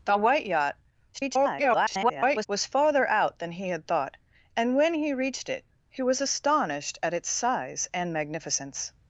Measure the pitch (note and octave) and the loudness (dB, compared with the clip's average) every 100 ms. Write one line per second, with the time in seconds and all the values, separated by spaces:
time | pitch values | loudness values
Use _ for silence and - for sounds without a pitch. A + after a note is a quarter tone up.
0 | - G#3 G#3+ D4 A3 D#3+ C#3+ - _ _ | 2 4 4 2 2 0 0 -2 _ _
1 | _ - C4+ C4 C#4 - C#4 A3 G#3+ F#3+ | _ -8 -2 2 2 2 2 4 2 2
2 | A3+ C#3+ B3+ C#4+ G#3 G3+ - C4 D4+ C#4+ | 0 2 0 0 -2 -4 0 2 2 2
3 | B3 G#3+ E3+ - E3+ E3+ F#3+ E3 - E3 | 2 2 2 -2 -8 -6 -6 -6 -2 -2
4 | C3+ - _ _ _ - A#3 C4 D#4+ D#4+ | -2 -8 _ _ _ -2 0 2 2 2
5 | D4+ C4 C4 B3+ - - _ _ _ - | -2 -2 -2 -4 -8 -8 _ _ _ -4
6 | B3+ C4 C4+ B3 C#4+ D4 F#3+ C#3+ - - | 0 0 -2 0 2 2 2 -4 -8 -4
7 | E3+ E3+ - - B3 A#3 C3 D3+ - F3+ | -4 -2 -4 -2 0 -2 -4 -8 -6 -4
8 | F3 D#3+ D3+ D#3+ D3+ - C#3 - - _ | -2 -2 -4 -6 -4 -6 -6 -10 -12 _